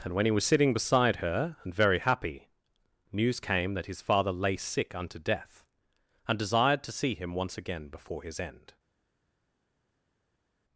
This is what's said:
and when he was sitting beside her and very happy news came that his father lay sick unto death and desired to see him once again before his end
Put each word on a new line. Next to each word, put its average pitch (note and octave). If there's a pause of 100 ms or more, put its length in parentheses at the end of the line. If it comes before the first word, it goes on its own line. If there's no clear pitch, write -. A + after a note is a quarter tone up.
and F2+
when G2+
he A2+
was G#2
sitting C#3+
beside A#2+
her G#2+
and F2+
very F#2+
happy E2+ (600)
news A2+
came F#2+
that F2+
his F#2+
father G2
lay F#2+
sick -
unto F2+
death - (600)
and A2
desired A#2
to -
see B2+
him F2
once F2+
again E2
before D#2
his E2
end - (2000)